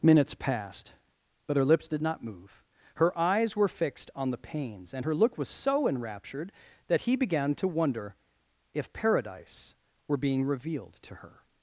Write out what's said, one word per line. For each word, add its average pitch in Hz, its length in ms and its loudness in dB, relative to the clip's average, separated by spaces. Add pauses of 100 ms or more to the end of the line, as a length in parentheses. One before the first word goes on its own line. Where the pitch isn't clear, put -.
Minutes 156 320 8
passed, 107 600 -6 (540)
but 143 100 0
her 135 80 4
lips 156 220 4
did 151 140 -2
not 160 220 -2
move; 98 400 -14 (320)
her 175 220 4
eyes 196 380 2
were 208 120 4
fixed - 480 -4
on 131 160 0
the 123 60 -4
panes 110 560 -8
and 131 120 -6
her 151 120 -2
look 214 220 2
was 143 120 -4
so 277 380 0
enraptured 131 680 -4 (340)
that - 160 0
he 247 140 0
began 156 380 0
to - 120 -2
wonder 139 480 -2 (580)
if 147 200 -6
Paradise 117 840 -2 (320)
were 147 100 2
being 135 280 0
revealed 135 580 -4
to - 140 -16
her. - 260 -20 (200)